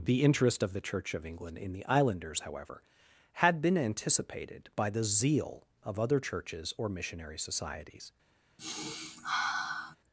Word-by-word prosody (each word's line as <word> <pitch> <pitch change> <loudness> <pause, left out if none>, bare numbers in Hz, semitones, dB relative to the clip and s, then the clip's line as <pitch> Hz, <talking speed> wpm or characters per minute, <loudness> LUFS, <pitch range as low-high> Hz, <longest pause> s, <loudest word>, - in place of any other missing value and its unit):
The 125 +3 +3
interest 135 -5 +5
of 100 -3 -1
the 100 - -5
Church - - -4
of 80 - -6
England 85 0 -11
in 95 -1 -8
the 95 +2 -10
islanders, 110 - +3
however, - - -11 0.5
had 170 -2 +5
been 175 +3 +4
anticipated 110 -9 0
by 105 -1 +1
the 115 +2 -1
zeal 115 +6 +2 0.2
of 110 0 -7
other 130 +5 +3
Churches 85 -9 -5
or 110 -3 -3
missionary 85 -4 -7
societies. - - -5
110 Hz, 135 wpm, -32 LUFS, 90-130 Hz, 0.5 s, interest